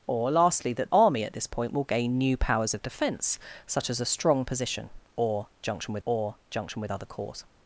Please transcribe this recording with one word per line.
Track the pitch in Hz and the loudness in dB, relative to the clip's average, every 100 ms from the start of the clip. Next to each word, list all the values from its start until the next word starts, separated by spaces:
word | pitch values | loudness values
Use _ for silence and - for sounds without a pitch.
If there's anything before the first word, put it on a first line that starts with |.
| - | 0
or, | 120 123 | 0 2
lastly, | 160 175 - 123 | 6 4 4 -2
that | 120 - | -2 4
Army | 190 220 123 | 6 6 4
at | 104 | -2
this | - - | -6 -6
point | - 117 | -4 -2
will | 139 | -2
gain | 135 117 120 127 | 0 0 2 2
new | 131 131 | 2 2
powers | - 110 110 | 2 2 0
of | 104 | -2
defence, | 123 - 294 139 - - - - | -6 -2 -2 0 -4 -6 -10 -18
such | - - - | -4 -4 -2
as | 120 | -4
a | |
strong | 120 - 170 135 | -2 0 4 2
position, | 127 127 123 - 107 - _ | 2 -2 -2 -4 -8 -14 _
or | - 117 104 95 _ | -2 0 0 -4 _
junction | - 107 - | -6 -4 -4
with | 104 | -6
or | 120 113 104 - _ | -2 -2 -2 -6 _
junction | 113 101 113 | -6 -6 -6
with | 107 | -6
other | 98 98 | -6 -8
corps. | - 104 - - _ | -8 -8 -10 -18 _